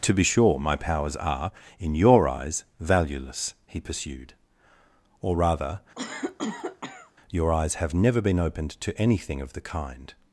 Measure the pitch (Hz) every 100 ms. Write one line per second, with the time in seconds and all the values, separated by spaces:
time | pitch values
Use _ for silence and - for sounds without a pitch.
0 | - 98 87 - 113 69 76 73 82 78
1 | 73 71 82 67 78 - - _ 82 78
2 | 110 123 71 65 71 - _ _ 82 92
3 | 78 69 65 - - - _ - - 78
4 | 78 65 64 _ _ _ _ _ _ _
5 | _ _ 95 85 85 80 71 92 _ -
6 | - - 370 - 226 - - - - -
7 | - _ _ 85 82 80 80 - 82 87
8 | 113 120 101 90 82 80 76 - - -
9 | 113 101 - 69 67 - - 85 69 64
10 | 65 - _